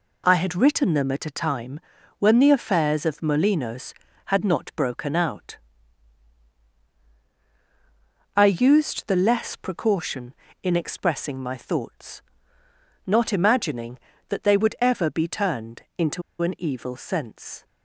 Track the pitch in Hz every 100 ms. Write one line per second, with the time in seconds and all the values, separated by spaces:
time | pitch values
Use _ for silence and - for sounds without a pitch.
0 | _ _ - 180 175 175 269 - 214 151
1 | 135 135 151 - 160 131 123 135 _ _
2 | _ _ 202 233 285 285 - 180 151 151
3 | 156 147 156 147 202 185 120 123 - -
4 | _ _ - 196 196 156 - - 131 120
5 | 143 160 165 104 - - _ _ _ _
6 | _ _ _ _ _ _ _ _ _ _
7 | _ _ _ _ _ _ _ _ _ _
8 | _ _ _ - 202 170 247 302 294 -
9 | - 180 196 240 - - - 170 226 190
10 | - 127 123 - _ _ 185 175 170 -
11 | 185 147 - 135 127 127 - 160 113 _
12 | - - _ _ _ _ _ _ _ _
13 | - 214 226 190 190 240 - 123 117 127
14 | _ _ _ 196 208 202 214 - 247 247
15 | 160 151 170 - 196 127 113 117 _ -
16 | 160 - - - 170 - 151 131 127 127
17 | - 180 117 - - - _ _